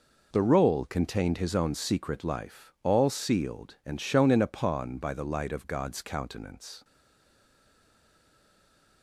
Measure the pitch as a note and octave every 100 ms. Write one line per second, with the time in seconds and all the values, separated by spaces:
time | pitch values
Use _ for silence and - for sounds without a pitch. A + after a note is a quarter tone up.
0 | _ _ _ G#2 G2+ F3 C#3+ D2 C2 F#2
1 | E2 G#2+ F2 E2+ F2+ F#2 E2 D2 - F#2+
2 | - C#2+ E2 C2 G#1 - - _ F2 G#2+
3 | C#3 - - G#2 C2+ A1+ A1 - - C#2+
4 | - C#3 C3+ A#2+ G#2 - G2+ D2 B1+ C2
5 | C#2+ C#2 C#2+ D2+ C#2+ D2 - D2 C2+ -
6 | - D#2 B1 A1+ G1+ G1+ - - _ _
7 | _ _ _ _ _ _ _ _ _ _
8 | _ _ _ _ _ _ _ _ _ _